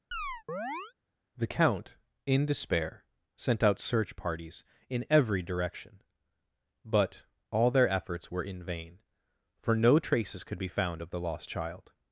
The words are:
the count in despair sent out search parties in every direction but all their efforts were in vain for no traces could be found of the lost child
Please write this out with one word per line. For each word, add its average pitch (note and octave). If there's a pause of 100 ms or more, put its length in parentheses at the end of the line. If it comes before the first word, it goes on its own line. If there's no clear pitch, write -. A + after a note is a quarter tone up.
(1400)
the A#2
count A#2 (300)
in C3+
despair E2+ (280)
sent A#2
out G#2
search -
parties E2 (260)
in B2
every A2
direction F2+ (840)
but G#2+ (260)
all A#2
their B2+
efforts F#2
were F2+
in F#2
vain E2+ (600)
for A2+
no A#2+
traces A2+
could G2+
be -
found F2+
of G2
the F2+
lost E2+
child F2 (180)